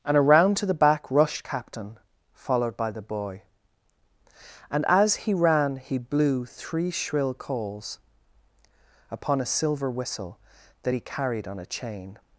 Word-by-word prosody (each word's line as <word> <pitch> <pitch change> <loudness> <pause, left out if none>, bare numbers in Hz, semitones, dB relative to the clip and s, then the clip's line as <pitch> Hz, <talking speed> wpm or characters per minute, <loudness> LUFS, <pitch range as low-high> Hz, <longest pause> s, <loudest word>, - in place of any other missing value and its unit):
And 145 0 +2
around 155 +8 +7
to 205 - 0
the 190 - +1
back 150 -2 +4
rushed 150 +3 +3
captain, 110 -3 -8 0.3
followed 120 -4 -2
by 115 -1 -2
the 110 0 -10
boy. 100 -2 -7 1.3
And 150 +1 0
as 200 +3 +6
he 215 - -2
ran 155 -6 +3
he 130 0 -5
blew 130 0 0
three 165 +8 -4
shrill 140 -5 -1
calls 110 -6 -7 1.1
upon 140 -2 -1
a - - -4
silver 140 0 0
whistle 115 -7 -6 0.4
that 125 - 0
he 125 - -1
carried 115 -6 -4
on 100 0 -9
a 90 - -11
chain. 100 -4 -9
130 Hz, 145 wpm, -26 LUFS, 110-150 Hz, 1.3 s, around